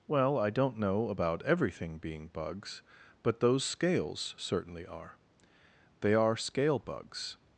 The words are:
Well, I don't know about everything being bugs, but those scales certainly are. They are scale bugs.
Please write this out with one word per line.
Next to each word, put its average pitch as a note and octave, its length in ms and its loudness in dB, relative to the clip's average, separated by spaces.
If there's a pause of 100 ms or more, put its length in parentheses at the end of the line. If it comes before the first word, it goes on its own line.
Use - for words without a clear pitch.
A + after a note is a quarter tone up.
Well, C#3 300 4
I G#2+ 120 2
don't B2+ 280 2
know G#2 320 2
about E2+ 360 0
everything A2 520 0
being D#2 300 -8
bugs, D#2+ 540 -8 (420)
but A2+ 160 0
those B2+ 240 4
scales - 720 -2
certainly F2 500 -4
are. E2 320 -14 (840)
They G#2 140 6
are A2 220 4
scale C#3 420 0
bugs. - 580 -10 (200)